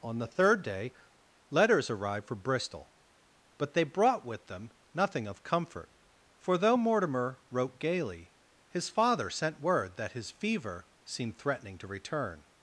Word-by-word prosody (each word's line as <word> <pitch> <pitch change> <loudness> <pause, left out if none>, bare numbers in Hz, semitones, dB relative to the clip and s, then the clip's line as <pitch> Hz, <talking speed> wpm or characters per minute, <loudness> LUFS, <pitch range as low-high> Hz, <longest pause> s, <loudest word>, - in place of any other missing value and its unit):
On 115 0 -6
the 115 -1 -3
third 190 - +5
day, 105 - -6 0.6
letters - - +6
arrived 105 -1 -3
for - - -5
Bristol; 130 +5 -3 0.6
but 145 0 -3
they 170 - +5
brought 210 - +3
with 115 -3 -10
them 105 +4 -12 0.2
nothing 175 - 0
of 100 0 -11
comfort, 170 0 -2 0.4
for 185 -1 +1
though 220 +6 +6
Mortimer 150 - +1
wrote 125 0 -2
gaily, 140 - -3 0.3
his 175 -1 -4
father 235 +1 +3
sent 155 -1 -2
word 150 - +1
that 110 -2 -5
his 115 -8 -8
fever 205 - -4 0.2
seemed 115 -4 -6
threatening 115 -10 -4
to 85 - -13
return. 100 0 -6
130 Hz, 150 wpm, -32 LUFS, -, 0.6 s, letters